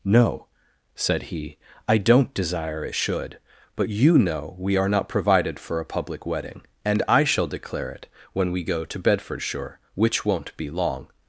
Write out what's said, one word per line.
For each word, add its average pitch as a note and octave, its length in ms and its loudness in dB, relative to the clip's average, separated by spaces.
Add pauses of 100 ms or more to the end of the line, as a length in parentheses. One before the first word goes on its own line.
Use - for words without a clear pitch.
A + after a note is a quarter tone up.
No, G2+ 440 2 (480)
said - 300 -2
he, D2+ 320 -8 (320)
I A2+ 100 4
don't A#2 360 4
desire D#2+ 500 -4
it - 100 -8
should; D#2+ 440 -4 (360)
but G#2 140 -2
you B2+ 320 4
know D#2+ 400 0
we F#2+ 180 0
are F#2+ 140 2
not G2+ 180 0
provided F#2 500 2
for - 200 -6
a D#2+ 80 -6
public E2 400 -6
wedding, D#2+ 340 -6 (240)
and G#2 220 0
I B2+ 160 4
shall F#2+ 240 0
declare D2 440 -6
it - 160 -14 (260)
when F#2 180 2
we F2+ 120 -2
go E2 200 -2
to - 160 -8
Bedfordshire, C#2+ 800 -2 (160)
which A2+ 300 0
won't F#2 320 -2
be D2+ 120 -6
long. D2+ 380 -4 (220)